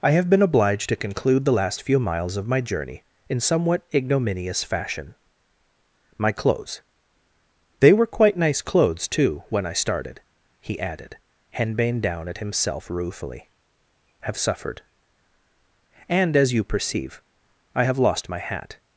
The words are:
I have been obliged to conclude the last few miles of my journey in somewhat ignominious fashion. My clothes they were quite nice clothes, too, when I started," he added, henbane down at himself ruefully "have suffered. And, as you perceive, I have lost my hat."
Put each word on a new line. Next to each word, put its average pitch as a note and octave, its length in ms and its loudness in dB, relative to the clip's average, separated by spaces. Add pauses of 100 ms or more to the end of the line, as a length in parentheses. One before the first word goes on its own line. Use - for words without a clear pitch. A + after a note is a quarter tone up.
I C#3+ 80 4
have F3 200 2
been G3 100 6
obliged A2 480 2
to A#2+ 60 2
conclude C3 480 0
the C3+ 100 2
last F#2+ 300 -2
few C3+ 160 2
miles F2+ 380 -2
of G2+ 100 -6
my C3 140 0
journey D2 420 -8 (240)
in B2+ 140 -2
somewhat E3+ 420 0 (100)
ignominious A#2 720 -2
fashion. E2+ 520 -6 (1000)
My G#2+ 140 0
clothes - 500 -2 (1000)
they D3 120 10
were A3 140 4
quite G#3 280 2
nice E3 260 0
clothes, G2 460 2
too, F#2 420 0
when G2+ 160 0
I E2+ 60 -6
started," - 480 -4 (400)
he - 220 -8
added, E2 340 -8 (360)
henbane A#2 500 -2
down E2+ 260 -4
at E2+ 120 -8
himself G2 500 -4
ruefully F2 600 -6 (720)
"have - 160 -6
suffered. - 440 -4 (1300)
And, F3 260 2
as C#3 180 6
you A2 120 2
perceive, - 560 -6 (540)
I B2+ 100 2
have C3 160 0
lost G2+ 300 2
my F2 100 -6
hat." - 380 -10 (180)